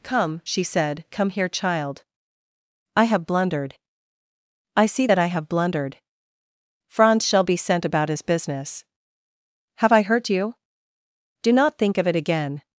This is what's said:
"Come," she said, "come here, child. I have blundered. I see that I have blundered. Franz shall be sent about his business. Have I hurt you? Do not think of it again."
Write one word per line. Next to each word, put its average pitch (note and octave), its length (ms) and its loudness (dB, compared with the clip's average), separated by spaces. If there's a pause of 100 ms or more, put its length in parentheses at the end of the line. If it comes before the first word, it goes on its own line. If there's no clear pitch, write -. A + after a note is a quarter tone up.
"Come," E3+ 400 -2
she - 200 -4
said, D#3 480 -4
"come G3 180 -2
here, F#3+ 200 -4
child. D#3 540 -4 (920)
I A3 100 4
have G3+ 220 0
blundered. E3+ 480 -2 (1000)
I G#3+ 100 6
see C4 220 0
that G3 140 4
I F3 80 2
have E3+ 220 -4
blundered. E3+ 480 -2 (920)
Franz A3 380 4
shall F#3+ 160 2
be F3+ 140 0
sent F3 280 -2
about D3+ 240 0
his D3+ 140 -4
business. D3+ 640 -6 (920)
Have A3+ 160 2
I G#3+ 100 6
hurt A#3 260 -2
you? G3+ 260 -2 (880)
Do A#3 100 4
not C#4 260 2
think G3+ 180 0
of F#3 100 0
it E3+ 100 0
again." D3 460 -2 (160)